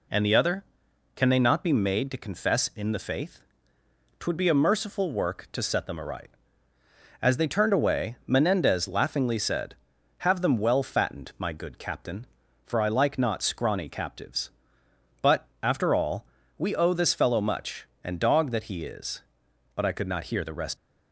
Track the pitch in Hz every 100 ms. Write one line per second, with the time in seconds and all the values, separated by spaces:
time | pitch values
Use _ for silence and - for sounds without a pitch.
0 | _ 107 104 110 156 190 - _ _ _
1 | _ - 127 127 120 151 165 131 98 98
2 | 135 135 107 90 92 120 - - 107 107
3 | - 82 165 - _ _ _ _ _ _
4 | _ _ - 170 180 147 156 214 202 -
5 | 185 110 90 - - - - 98 - 82
6 | 76 67 - _ _ _ _ _ _ _
7 | - - 123 131 160 - 214 190 104 73
8 | 90 120 - 135 160 196 131 92 92 95
9 | 135 147 127 113 - 78 52 - _ _
10 | _ _ 180 190 175 117 110 131 131 117
11 | 98 71 69 - 87 80 80 67 - 80
12 | - 98 123 _ _ _ _ 117 107 113
13 | 143 - 120 95 - - 117 98 78 -
14 | 82 - - - - _ _ _ _ _
15 | _ _ 135 156 _ _ 117 135 175 104
16 | 76 95 - _ _ _ 185 147 175 170
17 | 170 - 127 117 104 87 - - - _
18 | 92 87 113 151 147 113 - 90 73 50
19 | - - _ _ _ _ _ - 98 90
20 | 95 87 - 107 80 78 78 - _ _
21 | _